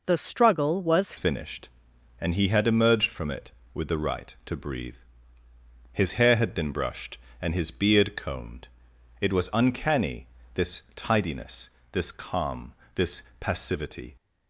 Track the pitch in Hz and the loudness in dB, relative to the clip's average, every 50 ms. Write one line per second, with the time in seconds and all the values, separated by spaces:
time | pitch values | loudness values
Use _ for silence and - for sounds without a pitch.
0 | _ - 180 160 - - - - 240 226 185 147 143 147 170 196 180 165 160 180 | _ 2 0 0 0 -6 2 4 4 4 6 4 0 0 0 -2 2 2 2 2
1 | 190 - - - - 87 71 53 52 - - - - - _ - _ _ _ _ | 2 0 -8 0 0 0 0 0 -8 -10 -14 -16 -16 -20 _ -20 _ _ _ _
2 | _ _ _ - 82 85 87 95 98 95 110 107 104 117 110 113 117 117 117 110 | _ _ _ -4 -2 -2 2 2 2 4 4 4 4 4 4 4 6 6 4 4
3 | - - - - 82 73 69 - - - - - - - - 80 82 71 82 76 | 2 -4 -4 -6 -6 -6 -6 -8 -10 -18 -20 -20 -20 -12 -6 -6 -2 -2 -2 0
4 | 76 71 64 62 - - - - _ - 87 69 71 73 67 62 62 62 60 - | 0 -2 -4 -4 -8 -16 -18 -18 _ -8 -8 -8 -6 -8 -8 -6 -8 -10 -12 -16
5 | - - _ - - - - - - - - - - - - - - - - - | -20 -20 _ -20 -20 -20 -20 -20 -20 -20 -20 -20 -20 -20 -20 -20 -20 -10 0 0
6 | 101 87 - - 120 123 120 110 117 90 - 92 80 73 69 73 67 62 - - | 0 0 2 4 4 4 6 4 2 0 0 -2 -2 -2 -2 -2 -4 -4 -6 -10
7 | - - - - - - - - - 87 82 92 80 - - - 98 104 107 104 | -14 -14 -16 -18 -20 -20 -14 -6 -4 -2 0 0 -2 -4 -2 0 2 6 6 6
8 | 98 87 - - - - 69 64 58 57 60 62 - - _ _ - _ _ _ | 4 4 0 -8 -8 -6 -8 -8 -10 -12 -14 -16 -18 -20 _ _ -20 _ _ _
9 | - _ - - 101 95 95 90 87 - - 113 123 127 123 - - 156 156 131 | -20 _ -6 -4 -2 2 2 2 0 2 2 2 2 2 0 0 -2 0 0 0
10 | 95 69 60 57 - - - - - - - - 87 - - - _ _ _ - | 0 -2 -6 -10 -14 -18 -20 -20 -20 -8 -4 -4 -2 -2 -4 -6 _ _ _ -12
11 | - - 117 110 90 87 71 60 - - - - - - _ _ _ _ - 95 | -2 0 0 2 2 -2 -6 -6 -6 -4 -4 -4 -4 -6 _ _ _ _ -2 0
12 | - - - - - - - 92 78 71 65 62 60 64 - _ - _ _ - | 0 0 -2 -6 -10 -4 -2 -2 -2 -2 -4 -8 -12 -16 -18 _ -20 _ _ -2
13 | 90 - - - - - - - - 101 90 - - - 92 76 76 69 - 71 | 0 0 0 -2 -4 -12 -18 -8 -6 -4 -2 0 0 -2 -2 -2 -6 -8 -8 -12
14 | 62 62 65 _ _ _ _ _ _ | -14 -14 -16 _ _ _ _ _ _